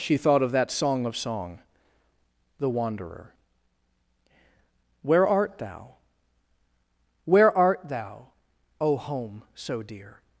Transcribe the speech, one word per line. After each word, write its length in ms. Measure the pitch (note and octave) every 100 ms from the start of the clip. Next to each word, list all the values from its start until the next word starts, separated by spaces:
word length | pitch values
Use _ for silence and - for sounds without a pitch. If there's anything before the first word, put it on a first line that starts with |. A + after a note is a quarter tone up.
She 160 | - C#3+
thought 240 | D#3 C#3+
of 100 | B2+
that 200 | C3 B2
song 340 | - C#3+ C3
of 100 | A#2+
song, 460 | A2 B2 A2 F2 F2 _ _ _ _ _ _ _ _ _ _
"The 140 | C#3
Wanderer." 640 | A#2+ A#2 G#2 F2 E2+ - _ _ _ _ _ _ _ _ _ _ _ _ _ _ _ _ _
"Where 240 | C#3 E3 F#3+
art 320 | G3 G3+ -
thou? 380 | G#2+ E2 B2 _ _ _ _ _ _ _ _ _ _ _ _ _
Where 300 | - F#3+ G#3+
art 320 | F#3+ F3+ F#3 C#3+
thou, 440 | B2+ G2+ G#2+ B2 _ _ _ _ _
O 160 | D#3 C#3
home 460 | D3 C#3 A2+ G#2 -
so 300 | - - A#2+
dear?" 400 | G#2+ G#2 G2 - _ _